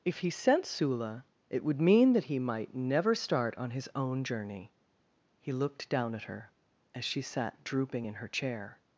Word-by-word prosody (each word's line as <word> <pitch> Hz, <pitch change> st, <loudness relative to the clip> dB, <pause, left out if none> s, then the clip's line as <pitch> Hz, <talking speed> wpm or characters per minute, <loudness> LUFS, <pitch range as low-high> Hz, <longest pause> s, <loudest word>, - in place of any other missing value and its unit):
If 180 Hz, -2 st, -2 dB
he 180 Hz, -, 0 dB
sent 270 Hz, -, +4 dB
Sula, 125 Hz, -, -2 dB, 0.2 s
it -, -, -3 dB
would 150 Hz, -2 st, 0 dB
mean 220 Hz, +10 st, +8 dB
that 225 Hz, -6 st, +4 dB
he 140 Hz, -3 st, -2 dB
might 120 Hz, -4 st, -4 dB
never 135 Hz, -, +2 dB
start 165 Hz, -, 0 dB
on 125 Hz, -1 st, -5 dB
his 135 Hz, +1 st, -6 dB
own 130 Hz, -1 st, -2 dB
journey. 105 Hz, -5 st, -7 dB, 0.7 s
He -, -, -7 dB
looked 140 Hz, +2 st, -3 dB
down 115 Hz, -2 st, 0 dB
at 110 Hz, -, -9 dB
her, -, -, -11 dB, 0.4 s
as -, -, -5 dB
she -, -, -1 dB
sat -, -, -5 dB
drooping 130 Hz, -3 st, -2 dB
in 105 Hz, -1 st, -8 dB
her 115 Hz, +1 st, -9 dB
chair. 115 Hz, -3 st, -5 dB
130 Hz, 185 wpm, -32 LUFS, 115-155 Hz, 0.7 s, mean